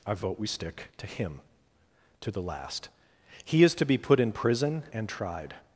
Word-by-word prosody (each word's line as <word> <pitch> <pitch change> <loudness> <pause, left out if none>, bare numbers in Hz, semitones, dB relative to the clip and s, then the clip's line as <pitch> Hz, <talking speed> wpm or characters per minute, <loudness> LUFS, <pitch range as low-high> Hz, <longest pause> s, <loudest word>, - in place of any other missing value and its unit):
I - - -1
vote 95 +3 -5
we 105 - -4
stick 80 -6 -7
to - - -11
him 70 -2 -7 0.8
to 115 - -5
the 95 -2 -5
last. 90 -1 -7 0.5
He 160 +2 +6
is 170 -1 +8
to 160 -2 +1
be 135 -2 +4
put 135 +3 +5
in 115 -3 +3
prison 145 +8 0
and 110 -1 -5
tried. 100 -4 -7
115 Hz, 190 wpm, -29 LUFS, 100-145 Hz, 0.8 s, is